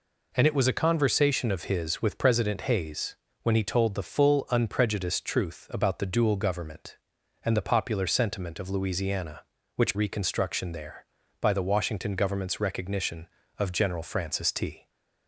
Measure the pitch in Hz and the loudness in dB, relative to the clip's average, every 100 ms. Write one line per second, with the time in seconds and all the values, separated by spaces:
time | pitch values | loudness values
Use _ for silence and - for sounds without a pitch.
0 | _ _ _ - 143 139 123 - 160 165 | _ _ _ 2 4 4 2 2 2 2
1 | 135 - 147 - 113 95 - 92 80 - | 2 4 2 2 0 -2 0 -2 0 0
2 | 107 - 131 117 104 101 - 110 80 76 | -2 2 2 4 0 -2 0 -2 -2 -8
3 | - - _ _ 117 113 104 123 113 98 | -10 -12 _ _ 2 2 2 2 2 0
4 | - - 143 147 - 120 113 - 120 104 | -4 2 4 4 2 0 0 2 2 2
5 | 87 - - 127 87 - - 107 104 - | -2 -4 -2 -2 -2 -6 -10 0 0 0
6 | 95 117 113 101 98 87 80 78 - - | -2 2 2 2 0 -2 -8 -10 -16 -20
7 | _ _ _ _ 117 110 - 117 - 101 | _ _ _ _ 0 0 2 0 0 -2
8 | 92 - 110 95 87 80 95 98 95 90 | 0 0 0 -2 -8 -6 -4 -2 -2 -2
9 | 98 98 82 76 _ _ _ - 117 101 | -2 -2 -4 -10 _ _ _ 0 0 2
10 | 104 - 95 - 95 - 90 80 76 - | -2 -2 -2 -2 -2 -2 -6 -6 -8 -14
11 | _ _ _ _ 110 98 92 104 - 104 | _ _ _ _ 0 2 2 0 0 -4
12 | 107 95 98 98 92 - 98 - 92 101 | -2 0 0 0 -2 -2 -2 -2 -4 -2
13 | - 85 80 _ _ - 98 90 101 87 | -2 -8 -14 _ _ -4 -2 2 0 0
14 | 80 101 82 - 85 - 80 - _ _ | -2 -4 -2 -4 -4 -2 -6 -6 _ _
15 | _ _ | _ _